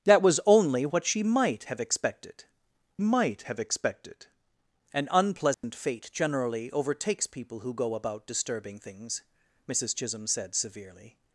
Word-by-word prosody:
"That 205 -1 +9
was 185 -5 +7
only 150 - +7
what 170 +3 0
she 215 - +2
might 235 +5 +2
have - - -7
expected 435 +1 -3 0.5
might 215 - +1
have - - -8
expected. - - -4 0.6
An 140 0 -1
unpleasant 155 - +2
fate 115 -3 -5
generally 125 -7 -2
overtakes 145 +8 -1
people 120 -3 -12
who 125 +1 -7
go 115 0 -2
about 105 -1 -6
disturbing 105 -3 -4
things," 110 +2 -8 0.5
Missus - - 0
Chisholm 110 -3 -5
said 95 -4 -1
severely. 100 -5 -5
125 Hz, 140 wpm, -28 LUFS, 110-185 Hz, 0.6 s, That